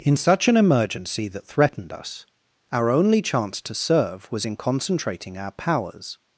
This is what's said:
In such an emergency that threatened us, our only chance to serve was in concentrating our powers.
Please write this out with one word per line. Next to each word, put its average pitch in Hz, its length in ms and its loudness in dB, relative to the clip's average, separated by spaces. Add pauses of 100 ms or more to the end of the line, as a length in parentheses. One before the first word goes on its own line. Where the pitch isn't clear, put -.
In 143 140 4
such 185 320 2
an 240 80 6
emergency 123 720 2
that 98 160 -10
threatened 107 480 0
us, - 340 -14 (460)
our 117 160 0
only 196 320 4
chance 110 400 -4
to - 140 -12
serve 101 580 -2
was 110 140 -4
in 107 100 -4
concentrating 127 800 -4
our 98 140 -8
powers. 95 680 -4 (200)